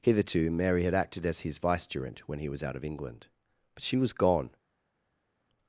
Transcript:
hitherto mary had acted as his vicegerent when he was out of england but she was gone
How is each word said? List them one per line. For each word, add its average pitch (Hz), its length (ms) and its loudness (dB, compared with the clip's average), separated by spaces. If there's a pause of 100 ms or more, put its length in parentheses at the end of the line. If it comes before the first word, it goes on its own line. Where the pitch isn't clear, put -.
hitherto 98 480 4
mary 90 340 2
had 90 120 2
acted 90 320 -2
as 82 140 0
his 78 180 -6
vicegerent 78 600 -2
when 73 200 -8
he 76 80 -4
was 71 160 -4
out 65 140 -6
of 65 80 -8
england 71 420 -8 (480)
but - 80 -14
she - 140 0
was 131 160 2
gone 85 380 2 (1160)